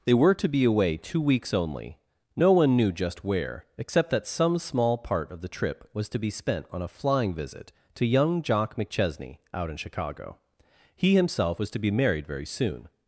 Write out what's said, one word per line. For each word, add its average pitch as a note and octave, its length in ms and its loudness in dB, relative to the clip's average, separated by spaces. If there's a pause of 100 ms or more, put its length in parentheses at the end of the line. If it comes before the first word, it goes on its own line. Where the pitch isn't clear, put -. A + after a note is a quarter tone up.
They B2 80 6
were D3 200 6
to F#3 160 0
be C#3 140 2
away G#2 340 4
two - 240 -4
weeks C#3 320 2
only. C#2+ 460 -4 (360)
No F#3 160 6
one D#3 240 6
knew A2+ 160 4
just F2 320 -4
where, D2+ 420 -4 (120)
except E3 320 0
that A#2 160 -2
some E3+ 320 0
small A#2+ 400 0
part E2+ 340 -4
of F2 100 -12
the F2+ 80 -8
trip - 440 -6
was G#2 160 -4
to A#2+ 100 -6
be G#2+ 100 -2
spent G2 420 -4
on F2+ 100 -6
a F2 60 -6
flying C3 460 -2
visit D2+ 380 -10 (240)
to B2 100 0
young D3 360 2
Jock A2 340 -2
McChesney D#2+ 640 -4 (140)
out F2 160 -4
in D2+ 80 -8
Chicago. D2 600 -8 (580)
He F#3+ 200 2
himself A2 460 0
was G#2 120 -4
to A2 80 -6
be G#2 120 0
married G2 360 0
very D2 180 -8
soon. D2+ 440 -4 (180)